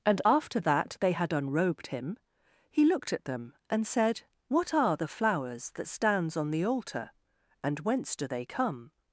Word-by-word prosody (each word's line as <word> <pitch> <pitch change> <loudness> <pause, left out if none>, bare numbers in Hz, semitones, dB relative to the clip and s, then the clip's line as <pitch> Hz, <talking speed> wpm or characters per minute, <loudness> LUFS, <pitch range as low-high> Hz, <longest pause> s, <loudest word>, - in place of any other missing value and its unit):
And 210 -2 +5
after 235 +3 +4
that 145 -2 +2
they 190 -2 +5
had 175 -1 -1
unrobed 155 +4 0
him, 135 - -6 0.5
he 300 -1 +5
looked 325 -2 +3
at - - -3
them 125 -1 -7
and 220 0 +1
said, 225 0 +1 0.2
'What 330 +6 +1
are 275 - +4
the 165 +1 -3
flowers 140 - -1
that - - -8
stands 190 -7 +1
on 150 -1 -1
the 160 +3 0
altar, 245 0 -3 0.5
and 145 +2 -1
whence 250 +8 0
do 145 - -4
they 125 -2 -5
come? 140 - -3
175 Hz, 175 wpm, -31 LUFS, 145-225 Hz, 0.5 s, And